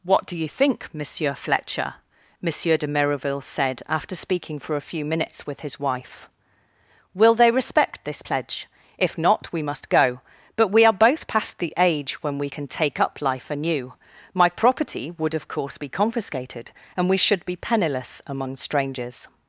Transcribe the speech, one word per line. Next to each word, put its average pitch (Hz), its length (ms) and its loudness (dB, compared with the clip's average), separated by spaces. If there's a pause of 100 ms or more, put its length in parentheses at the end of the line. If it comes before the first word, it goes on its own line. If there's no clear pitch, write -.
"What 185 220 2
do - 100 -8
you 160 140 -4
think, - 460 0
Monsieur 147 400 -2
Fletcher?" - 580 -2 (480)
Monsieur 165 340 0
de 151 120 -2
Merouville 143 560 0
said, 131 440 -2
after 160 280 -4
speaking 170 420 -4
for 151 180 -4
a 147 140 -6
few 156 160 -6
minutes 160 400 -4
with 143 140 -8
his - 200 -8
wife; 131 480 -6 (880)
"will 226 220 6
they 233 160 6
respect - 520 0
this - 200 -8
pledge? - 480 -6 (280)
If - 220 -2
not 175 340 2
we 170 80 -2
must 147 300 -6
go, 131 300 4 (340)
but 220 140 4
we 220 160 6
are 220 80 8
both 220 340 4
past - 320 -2
the - 180 -4
age 156 460 0
when 143 160 -2
we 143 100 -2
can 143 220 -8
take - 320 -2
up - 220 -2
life 131 280 -2
anew. 147 440 -2 (400)
My 175 160 6
property 175 640 0
would, 156 220 -2
of 156 140 -4
course, 139 300 -6
be 143 120 -8
confiscated, 143 840 -4 (240)
and 180 120 2
we 190 80 4
should 190 280 2
be 180 100 -4
penniless 160 720 0
among 135 300 -6
strangers." 131 720 -2 (200)